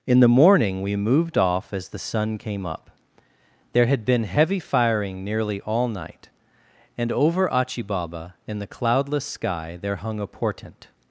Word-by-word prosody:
In 125 0 +6
the 125 - +9
morning 120 - +6
we 100 +1 -2
moved 135 +12 +1
off 90 -1 +1
as 95 -2 -6
the - - -9
sun 110 -1 -3
came 100 -3 -6
up. 80 -3 -8 0.8
There 120 0 +5
had 130 -2 +1
been 125 0 +2
heavy 155 - +2
firing 105 - 0
nearly 105 -1 -2
all 115 +3 0
night, 95 -9 -9 0.7
and 120 -1 -1
over 170 +5 +2
Achi 125 -1 0
Baba 85 -3 -6
in 105 - -5
the 100 - -6
cloudless 135 +7 0
sky 85 - -5
there 100 +2 -3
hung 110 +4 -6
a 105 - -3
portent. - - -7
110 Hz, 170 wpm, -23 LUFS, 100-125 Hz, 0.8 s, the